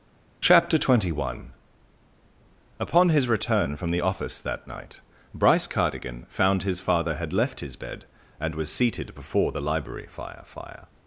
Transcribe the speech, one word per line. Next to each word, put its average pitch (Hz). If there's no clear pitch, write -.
CHAPTER 170
twenty 87
one 58
Upon 175
his 139
return 101
from 85
the 85
office 78
that 62
night, 50
Bryce 123
Cardigan 64
found 95
his 92
father 85
had 78
left 110
his 67
bed 55
and 80
was 78
seated 107
before 73
the 71
library 67
fire 50
fire. -